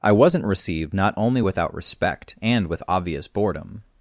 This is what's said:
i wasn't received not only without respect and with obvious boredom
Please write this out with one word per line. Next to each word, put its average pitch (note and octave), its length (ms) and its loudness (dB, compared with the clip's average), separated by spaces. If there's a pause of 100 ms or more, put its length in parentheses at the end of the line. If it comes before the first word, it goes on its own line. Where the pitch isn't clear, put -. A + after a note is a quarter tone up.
i G#2+ 80 4
wasn't D3+ 340 6
received E2 500 -2
not F#2+ 240 2
only A#2+ 240 0
without F#2 340 -2
respect - 680 -6
and A2 260 0
with D#2+ 200 -4
obvious F2 400 -2
boredom G2+ 540 -4 (200)